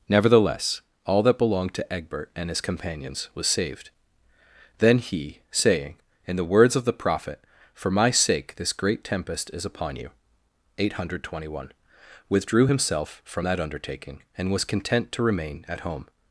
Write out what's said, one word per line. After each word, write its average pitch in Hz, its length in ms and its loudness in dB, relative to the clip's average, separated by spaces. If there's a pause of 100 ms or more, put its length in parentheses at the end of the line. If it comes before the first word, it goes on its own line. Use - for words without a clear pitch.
Nevertheless, 104 720 4 (240)
all 101 180 2
that 120 140 4
belonged 95 380 0
to - 180 -6
Egbert 76 420 -8
and 87 140 -6
his 85 120 -6
companions 78 720 -8
was - 140 -6
saved. - 420 -4 (880)
Then 117 180 8
he, 80 420 -6 (120)
saying, 78 440 2 (300)
in 90 100 -4
the 90 80 -2
words 104 320 6
of 127 100 -2
the 117 80 0
prophet, 76 500 -4 (300)
"For - 180 -4
my 107 200 4
sake - 440 0
this - 180 -6
great 101 300 -2
tempest - 500 -6
is 85 120 -8
upon 73 300 -6
you,"(eight - 1000 -8
hundred 90 300 -6
twenty 80 280 -8
one) 69 200 -10 (580)
withdrew 110 380 4
himself 104 600 -2
from 87 200 -6
that 90 160 0
undertaking 73 600 -8 (140)
and 95 160 -2
was 95 120 -2
content - 480 -2
to 120 100 -4
remain 78 440 -2
at 85 140 -10
home. 80 260 -8 (240)